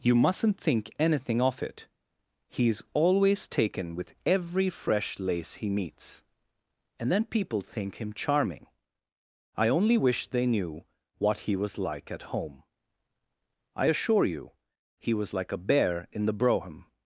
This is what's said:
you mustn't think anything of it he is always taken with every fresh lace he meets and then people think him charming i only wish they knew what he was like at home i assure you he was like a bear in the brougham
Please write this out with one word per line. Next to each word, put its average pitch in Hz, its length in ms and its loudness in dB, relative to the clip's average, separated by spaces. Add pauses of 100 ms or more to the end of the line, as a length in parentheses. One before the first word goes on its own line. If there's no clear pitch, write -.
you 120 120 6
mustn't 185 440 4
think 117 380 0
anything 143 420 0
of 131 220 2
it - 260 -8 (600)
he 120 200 0
is 110 160 0 (100)
always 196 540 2
taken 92 480 -2
with 87 200 -8 (100)
every 180 440 0
fresh - 500 -2
lace 90 360 -2
he 104 140 -4
meets - 540 -6 (760)
and 120 120 -2
then 214 140 0
people 143 360 -2
think 98 340 -6
him 107 160 -8
charming 127 540 -2 (920)
i 113 120 2
only 202 300 2
wish 131 320 2
they 123 200 0
knew 90 380 -2 (320)
what 104 220 0
he 101 180 0
was 101 200 -2
like 78 340 -6
at - 200 -10
home 76 320 -6 (1120)
i - 120 0
assure 165 400 2
you 78 260 -4 (480)
he 113 160 0
was 104 180 -2
like 92 180 -4
a 101 60 -2
bear 90 540 0
in 104 160 -2
the 107 60 0
brougham 95 540 0 (180)